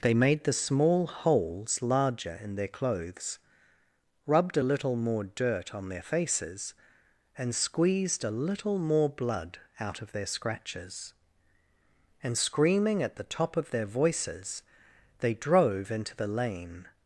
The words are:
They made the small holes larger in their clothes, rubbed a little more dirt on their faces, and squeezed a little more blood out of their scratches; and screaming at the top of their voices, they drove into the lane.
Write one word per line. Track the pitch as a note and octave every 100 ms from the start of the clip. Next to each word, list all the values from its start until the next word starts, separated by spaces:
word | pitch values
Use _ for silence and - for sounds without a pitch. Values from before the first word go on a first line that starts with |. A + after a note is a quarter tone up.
They | B2
made | A#2 C3 D3+
the | D3
small | B2+ - C#3 D#3 F3 F3
holes | - E3 C3+ E2 F2 A2 -
larger | A#2+ C3 C#3 A#2 - E2
in | G#2
their | G2+ G2
clothes, | - C3 F#2+ E2+ F#2 - - _ _ _ _ _ _ _ _
rubbed | - D#3 F3+ D#3
a |
little | B2+ C#3+ C3+
more | A#2+ A#2 A2
dirt | G2 - B2 G2 -
on | G#2 F#2+
their | F2+
faces, | - D#3+ E3+ - E2 F#2+ - - _ _ _ _ _ -
and | B2
squeezed | A#2 - - F3 F#3+ F#3 -
a | A2
little | A2 D#3+ G3+ G#3+ G3
more | D#3 D#3 D3
blood | C#3 B2 G2+ E2 - - -
out | G#2 -
of | G#2+
their | G#2 G2
scratches; | - A2+ A2 - F#2 F2+ - - _ _ _ _ _ _ _ _ _ _ _
and | C3 A#2
screaming | - - D#3+ G3 G#3+ G#3
at | A#2+ -
the |
top | G2 - D#3+ -
of | -
their | A#2
voices, | G#2 A2+ D#3+ D#3 - E2 - - _ _ - _ _ _
they | A#2+
drove | A2 C#3+ F3+ C#3 G2 G2
into | A2 G#2+
the | - G#2
lane. | G#2+ B2 F#2 F2 F2 F2+ _